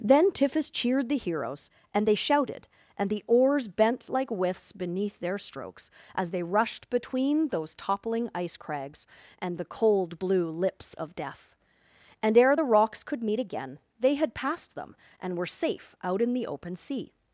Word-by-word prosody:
Then 290 - +8
Tiphys 280 -1 +1
cheered 255 +1 +1
the 290 - +2
heroes, 160 - -4 0.2
and 210 +1 +2
they 210 - +7
shouted; 290 +5 +1 0.3
and 200 -1 -1
the 210 -2 -2
oars 260 +1 +5
bent 220 +6 +2
like 260 0 -1
withes 185 -4 -2
beneath 195 +2 -4
their 180 +3 -2
strokes, - - -8 0.3
as 185 -2 -1
they 180 -1 -2
rushed 210 +6 0
between 265 +5 +1
those 160 - -4
toppling 230 +4 -2
ice 175 -1 -3
crags, 145 -2 -6 0.3
and 180 -1 -5
the 175 - -6
cold 190 -6 +2
blue 185 -2 +1
lips 180 +4 -1
of - - -10
death. - - -10 0.7
And 220 +2 +4
ere 265 +4 +9
the 315 +2 +3
rocks 215 -3 +4
could 290 -6 -5
meet 215 +1 0
again 150 - -6 0.2
they 260 +5 +4
had 290 -5 0
passed 290 +6 -3
them, - - -12 0.2
and 180 -1 -5
were 180 0 -2
safe 325 - -3
out 185 +4 -1
in 235 +1 +3
the 250 -2 -1
open 175 +5 -8
sea. 270 - -5
215 Hz, 175 wpm, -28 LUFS, 180-260 Hz, 0.7 s, ere